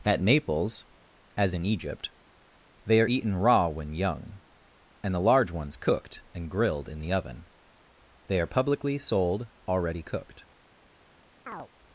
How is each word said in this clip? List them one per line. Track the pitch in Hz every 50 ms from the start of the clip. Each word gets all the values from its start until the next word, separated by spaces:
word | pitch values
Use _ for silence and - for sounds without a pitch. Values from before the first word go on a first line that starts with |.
| -
At | 107 98 69
Naples, | 90 101 131 151 - - 76 78 87 113 - - - _ - - _ _ _ _ _ _ -
as | - 101 95
in | 92 85 85
Egypt, | 98 110 90 - 71 71 - - - _ _ _ _ _ _ _ _ _ _ _ _ _ - -
they | 101 113 110
are | 110
eaten | 113 123 127 - 107 98
raw | 90 95 117 123 104 87 82
when | 76 80 78 73 76
young, | 82 95 95 78 - - - - - - _ _ _ _ _ _ _ _ _ _ _ -
and | 98 92
the | 87
large | 90 107 127 135 120 82
ones | 85 82 76 73 -
cooked | - - - 117 - - - - - - - -
and | 90 82 78
grilled | 85 98 117 104 78 73 69 -
in | 76 78
the | 78 82 92
oven. | 95 82 78 60 - 82 - _ _ _ _ _ _ _ _ _ _ _ _ _ _ _
They | - 98 90
are | 82
publicly | - - 127 131 143 143 - - 143 139
sold | 143 - - 113 98 92 87 92 110 123 - _ - -
already | - 92 92 87 82 82 85
cooked." | 80 - - 98 - - - - - _ _ _ _ _ _ _ _ _ _ _ _ _ _ _ _ _ _ _ _ 254 220 170 127 - _ _ - -